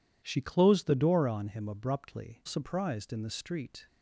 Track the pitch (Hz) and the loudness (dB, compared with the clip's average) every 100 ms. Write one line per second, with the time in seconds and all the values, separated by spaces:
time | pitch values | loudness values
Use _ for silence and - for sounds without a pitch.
0 | _ _ - 139 - - 190 202 - 135 | _ _ -6 -4 0 6 6 6 4 2
1 | 151 180 131 107 104 110 104 104 123 135 | 4 4 2 -2 -6 -6 -8 -6 -4 -4
2 | - 110 104 113 - 160 131 180 196 110 | -6 -12 -12 -16 -6 -6 -4 -4 -2 -4
3 | - 113 110 - - 175 117 - - _ | -6 -6 -6 -8 -6 -8 -8 -16 -20 _